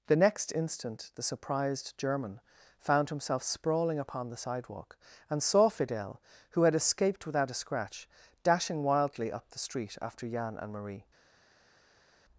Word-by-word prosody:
The 155 - +7
next 200 +6 +5
instant 155 -8 -4
the - - -11
surprised 140 +1 -2
German 135 -6 -3 0.4
found 145 0 +3
himself 135 -3 -2
sprawling 160 -1 +1
upon 130 -3 -6
the 120 - -11
sidewalk, 125 +1 -8 0.3
and 150 -1 0
saw 210 +3 +8
Fidel, 120 - -4 0.3
who 170 - +3
had 165 -1 +8
escaped 195 +4 +3
without 145 -4 +1
a 120 - -2
scratch, - - -5 0.3
dashing 170 -3 +3
wildly 140 -4 +2
up 120 - -10
the - - -10
street 115 -7 -5
after 115 +2 -8
Jan 115 -2 -5
and 105 - -9
Marie. 105 -1 -10
140 Hz, 145 wpm, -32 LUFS, 120-160 Hz, 0.4 s, saw